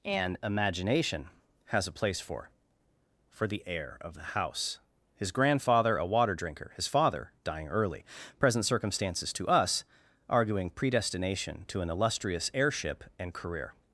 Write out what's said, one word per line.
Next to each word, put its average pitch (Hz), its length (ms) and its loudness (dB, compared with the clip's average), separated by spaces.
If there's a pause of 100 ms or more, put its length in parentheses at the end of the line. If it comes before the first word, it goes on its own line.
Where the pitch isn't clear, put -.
And 95 380 0
imagination 101 880 0 (360)
has 95 220 0
a 92 40 -6
place 101 280 -2
for - 300 -10 (800)
for - 180 -2
the 104 200 -4
heir 78 340 -6
of 82 140 -10
the 76 200 -10
house. - 440 -4 (360)
His 95 160 -4
grandfather 123 680 4
a 80 80 2
water 107 280 4
drinker, 80 420 -6
his - 120 -4
father 135 440 2 (120)
dying 78 240 -6
early, 90 360 0 (360)
present 117 260 4
circumstances 101 680 0
to - 140 -4
us 123 360 4 (440)
arguing 104 440 2
predestination 95 960 -2
to 98 140 -4
an 85 80 -2
illustrious 92 640 0
heirship 131 500 -2 (140)
and 90 160 -8
career. 82 400 -6 (200)